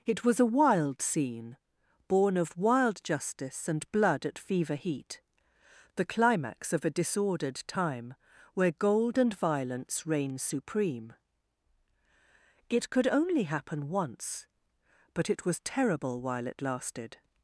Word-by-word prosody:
It 225 -1 -1
was 240 -1 +5
a 250 - +8
wild 220 - +4
scene, 120 -4 -1 0.5
born 195 0 +4
of 170 -1 -1
wild 230 +1 +3
justice 140 -2 -4
and 155 -2 -3
blood 200 -10 +3
at 150 - -5
fever 170 -6 -1
heat, 145 -3 -7 0.7
the 190 - 0
climax 230 -2 +1
of 165 - 0
a 165 - +2
disordered 170 -4 -1
time 130 -9 -3 0.4
where 185 -2 +3
gold 215 - +2
and 245 -3 +5
violence 140 -8 -2
reign 140 -4 -1
supreme. 135 - -3 1.6
It 235 0 +1
could 255 0 +3
only 295 - +3
happen 155 -2 -5
once, 180 - -4 0.7
but 170 +5 -2
it 205 - -1
was 175 -4 0
terrible 150 - -1
while 125 -1 -4
it 125 - -10
lasted. 125 -3 -6
170 Hz, 130 wpm, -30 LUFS, 135-210 Hz, 1.6 s, a